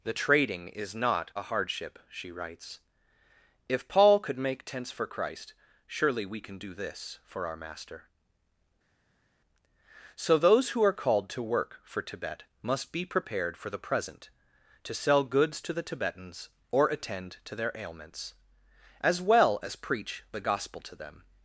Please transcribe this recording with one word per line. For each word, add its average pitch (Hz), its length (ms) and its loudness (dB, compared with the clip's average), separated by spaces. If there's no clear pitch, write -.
The 113 100 -4
trading 107 560 2
is 101 260 -10
not 110 400 0
a 98 80 -6
hardship," 92 560 -4
she - 220 -12
writes." 85 480 -12
If 131 200 -2
Paul 202 320 8
could 131 180 -4
make 131 260 -4
tents 127 280 -8
for 110 160 -6
Christ, - 460 -8
surely 123 360 0
we 104 140 -8
can 98 180 -12
do 95 160 -10
this 87 520 -10
for 92 220 -6
our 80 100 -6
Master. 80 500 -14
So 160 200 4
those 214 340 8
who 226 120 2
are 196 80 6
'called' 104 380 2
to 127 120 -6
work 113 440 -2
for - 160 -4
Tibet 87 420 -10
must 127 300 -4
be 175 140 -4
prepared 95 500 -2
for - 140 -10
the 98 80 -6
present - 520 -6
to 113 140 -8
sell 143 280 4
goods 139 380 2
to 170 120 -6
the 165 100 -4
Tibetans 92 680 -6
or 139 180 4
attend 92 540 -6
to - 120 -12
their 113 200 -4
ailments, 82 580 -12
as 175 180 2
well 185 420 6
as 98 140 -8
preach - 560 -6
the 107 80 -8
Gospel 101 400 -2
to - 160 -14
them.'' 76 300 -14